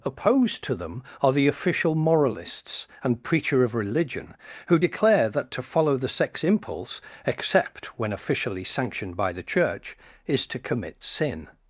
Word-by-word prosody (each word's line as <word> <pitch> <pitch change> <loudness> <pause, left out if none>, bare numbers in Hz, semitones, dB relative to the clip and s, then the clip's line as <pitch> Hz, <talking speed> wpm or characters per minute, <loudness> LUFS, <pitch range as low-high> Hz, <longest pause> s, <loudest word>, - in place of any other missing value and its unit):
Opposed 250 -3 +2
to 130 - -1
them 125 +2 -9 0.2
are 135 - +6
the 140 +1 +4
official 165 +1 +1
moralists 155 -6 +1 0.2
and 120 -3 0
preacher 145 -5 +3
of 120 -1 0
religion, 115 +8 -2 0.3
who 170 -1 +6
declare 180 - +4
that 120 - -3
to 130 - -4
follow 145 +1 +2
the 130 0 -3
sex - - -2
impulse, 200 +5 -1 0.3
except - - 0
when - - -2
officially 95 -1 -3
sanctioned 105 -8 -4
by 95 -3 0
the 90 0 -9
church, - - -1 0.3
is - - +1
to - - -6
commit - - -6
sin. 80 -1 -3
135 Hz, 155 wpm, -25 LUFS, 115-160 Hz, 0.3 s, are